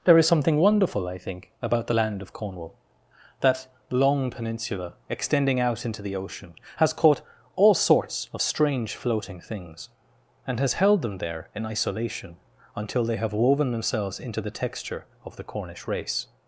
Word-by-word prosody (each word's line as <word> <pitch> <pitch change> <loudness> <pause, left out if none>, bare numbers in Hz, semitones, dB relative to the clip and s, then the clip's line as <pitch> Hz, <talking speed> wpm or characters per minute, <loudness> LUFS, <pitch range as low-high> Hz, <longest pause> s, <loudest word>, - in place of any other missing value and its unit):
There 170 -2 +9
is 160 -1 +7
something 160 -2 +4
wonderful, 190 - +4
I 90 +1 -6
think, 90 0 -9
about 115 -1 0
the - - -1
land 110 -3 +1
of 100 - -11
Cornwall. 90 -6 -8 0.6
That 130 0 +3 0.2
long 135 0 +3
peninsula 115 -6 -5 0.2
extending 135 -3 +1
out 120 -2 0
into 110 -3 -5
the 100 -1 -5
ocean 95 -3 -8 0.2
has 160 -1 +4
caught 155 -3 +4 0.3
all 210 +3 +8
sorts 180 - +3
of - - 0
strange 140 -7 +1
floating 105 -6 -3
things, 90 +1 -10 0.6
and 125 -3 -2
has 135 -1 +2
held 200 -1 +4
them 100 -5 -4
there 85 -2 -6
in 110 +2 -4
isolation 110 -4 -3 0.4
until 110 +3 -1
they 115 0 -1
have 110 -2 -2
woven 130 +6 +3
themselves 110 -4 -2
into - - -5
the - - -5
texture - - -5 0.2
of - - -12
the - - -9
Cornish - - -8
race. - - -2
115 Hz, 170 wpm, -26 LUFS, 100-140 Hz, 0.6 s, There